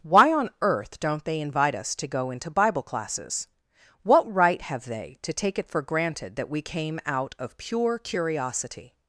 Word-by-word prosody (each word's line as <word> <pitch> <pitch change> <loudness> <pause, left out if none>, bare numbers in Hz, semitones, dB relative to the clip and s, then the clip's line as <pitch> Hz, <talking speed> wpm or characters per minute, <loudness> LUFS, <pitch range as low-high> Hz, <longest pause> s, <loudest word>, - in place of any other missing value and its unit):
Why 195 - +9
on 285 -8 +1
earth 205 -2 0
don't 150 -1 -3
they 160 -2 -2
invite 145 -1 +2
us - - -3
to 150 - -5
go 130 -2 -3
into 125 +6 -8
Bible 205 +6 +3
classes? - - -4 0.5
What 320 -9 +6
right 180 -2 +5
have 130 -4 -7
they 115 +2 -9
to 160 - -4
take 195 +5 -2
it 215 - -3
for 160 - -2
granted 160 - -3
that - - -3
we 150 +1 -4
came 160 0 -5
out 135 -2 -2
of 125 -2 -10
pure 235 0 -1
curiosity?" 160 - -4
160 Hz, 185 wpm, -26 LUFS, 140-190 Hz, 0.5 s, Why